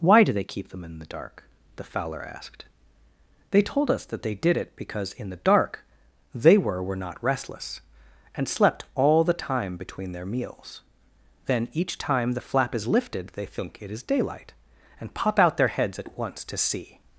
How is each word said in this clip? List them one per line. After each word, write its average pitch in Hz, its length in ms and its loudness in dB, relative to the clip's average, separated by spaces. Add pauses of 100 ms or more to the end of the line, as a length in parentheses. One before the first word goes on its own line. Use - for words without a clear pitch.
"Why 202 220 8
do 139 100 4
they 101 100 0
keep - 260 -8
them 92 140 -10
in 82 140 -12
the 80 80 -12
dark?" - 420 -12 (280)
the - 80 -10
fowler 82 400 -6
asked. - 420 -16 (840)
"They 202 100 6
told 277 300 0
us 107 140 0
that - 180 -8
they 110 100 -2
did 160 240 2
it - 180 -6
because 104 380 -6
in 104 160 -8
the 92 60 -8
dark - 500 2 (480)
they 147 240 8
were 104 240 0
were 95 140 -2
not 92 280 -8
restless, - 580 -4 (520)
and - 140 -2
slept - 380 2 (100)
all 156 300 4
the 170 80 2
time 110 420 -4
between 92 380 -8
their 90 100 -8
meals. 110 600 -8 (640)
Then 120 260 0
each 175 240 -2
time 123 340 0
the 120 160 -4
flap 127 260 2
is 107 140 -4
lifted 117 460 -2
they 104 120 -6
think - 360 -8
it 101 100 -10
is 113 100 -8
daylight, 170 520 -4 (480)
and 113 120 -10
pop - 240 0
out 175 200 4
their 131 100 4
heads 104 320 -2
at - 180 -12
once 113 280 -8
to - 100 -10
see. - 460 -4 (160)